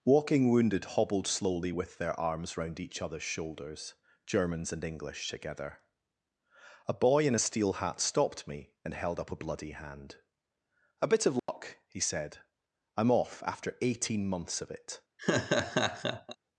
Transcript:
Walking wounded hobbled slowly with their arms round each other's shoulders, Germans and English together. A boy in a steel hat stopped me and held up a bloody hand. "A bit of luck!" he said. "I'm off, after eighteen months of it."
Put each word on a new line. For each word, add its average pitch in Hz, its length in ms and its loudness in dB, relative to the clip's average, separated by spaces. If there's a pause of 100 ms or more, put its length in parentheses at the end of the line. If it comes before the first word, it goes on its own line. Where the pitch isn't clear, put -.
Walking 139 460 6
wounded 117 360 4
hobbled 101 420 0
slowly 90 440 0
with 87 280 -4
their 85 200 -2
arms 82 380 -2
round 82 240 -4
each - 220 -8
other's 80 200 -6
shoulders, 78 760 -8 (300)
Germans 87 460 0
and 82 100 -6
English 73 460 -8
together. 71 520 -8 (1080)
A - 60 -2
boy 139 320 6
in 123 100 4
a 113 40 4
steel 101 360 2
hat - 260 -4
stopped - 460 0
me 73 280 -12 (100)
and 85 100 -6
held 87 240 -4
up 80 140 -6
a 82 100 -8
bloody 78 300 -6
hand. 71 460 -14 (840)
"A 143 60 0
bit 220 180 2
of 147 100 4
luck!" - 520 -6
he - 140 -8
said. 76 380 -4 (580)
"I'm 110 120 4
off, 117 340 2
after - 380 -4
eighteen 113 460 0
months 90 340 -4
of - 80 -10
it." - 300 -12 (1600)